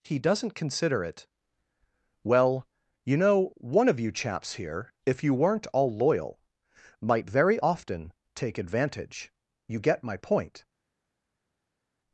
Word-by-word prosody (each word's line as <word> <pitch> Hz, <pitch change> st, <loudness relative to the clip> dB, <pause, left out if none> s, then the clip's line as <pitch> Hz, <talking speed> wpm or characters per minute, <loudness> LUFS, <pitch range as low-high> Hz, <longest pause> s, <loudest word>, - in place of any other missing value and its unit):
He 150 Hz, -, -3 dB
doesn't 205 Hz, -, 0 dB
consider 155 Hz, -, -1 dB
it... 85 Hz, -, -11 dB, 1.0 s
well, 125 Hz, +3 st, +4 dB, 0.4 s
you 135 Hz, +3 st, +1 dB
know 195 Hz, +1 st, +4 dB
one 210 Hz, -, +3 dB
of 125 Hz, -, +2 dB
you 115 Hz, -2 st, -2 dB
chaps -, -, -5 dB
here, -, -, -9 dB
if 130 Hz, +3 st, 0 dB
you 145 Hz, -2 st, +3 dB
weren't 180 Hz, +11 st, +2 dB
all 135 Hz, 0 st, +3 dB
loyal, 105 Hz, -, 0 dB, 0.6 s
might 115 Hz, 0 st, +1 dB
very 185 Hz, -, +4 dB
often 85 Hz, -, -2 dB, 0.2 s
take -, -, -5 dB
advantage -, -, -4 dB, 0.4 s
you 115 Hz, -, -5 dB
get 100 Hz, -, +1 dB
my -, -, -6 dB
point?" -, -, -3 dB
135 Hz, 130 wpm, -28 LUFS, 120-180 Hz, 1.0 s, well